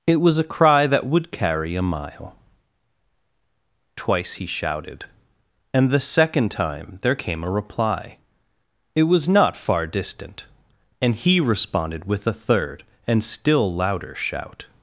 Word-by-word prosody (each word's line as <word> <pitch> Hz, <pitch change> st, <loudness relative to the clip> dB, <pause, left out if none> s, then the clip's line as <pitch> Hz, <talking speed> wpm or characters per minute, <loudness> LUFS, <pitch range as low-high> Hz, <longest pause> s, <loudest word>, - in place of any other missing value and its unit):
It 165 Hz, -2 st, +4 dB
was 165 Hz, -2 st, +5 dB
a -, -, +3 dB
cry 150 Hz, -2 st, +5 dB
that 140 Hz, -2 st, +2 dB
would 165 Hz, +5 st, 0 dB
carry 80 Hz, +1 st, -2 dB
a 90 Hz, -, -2 dB
mile. 75 Hz, -5 st, -6 dB, 1.6 s
Twice -, -, -1 dB
he -, -, -9 dB
shouted, -, -, -5 dB, 0.7 s
and 130 Hz, 0 st, +4 dB
the 145 Hz, -, +4 dB
second 140 Hz, -3 st, +3 dB
time 80 Hz, +4 st, -6 dB
there 125 Hz, +2 st, +2 dB
came 85 Hz, -11 st, -6 dB
a 90 Hz, -, -4 dB
reply. 105 Hz, +2 st, -3 dB, 0.8 s
It 160 Hz, +1 st, +4 dB
was 175 Hz, -3 st, +3 dB
not 205 Hz, +2 st, +4 dB
far 85 Hz, -6 st, -1 dB
distant, 80 Hz, -, -6 dB, 0.6 s
and 120 Hz, -3 st, +2 dB
he 180 Hz, +8 st, +4 dB
responded 95 Hz, -, -1 dB
with 105 Hz, 0 st, -3 dB
a 115 Hz, -, +2 dB
third 110 Hz, +1 st, -2 dB, 0.2 s
and 115 Hz, -2 st, +2 dB
still 110 Hz, -2 st, +2 dB
louder 90 Hz, +1 st, -3 dB
shout. -, -, -7 dB
115 Hz, 140 wpm, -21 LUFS, 90-155 Hz, 1.6 s, was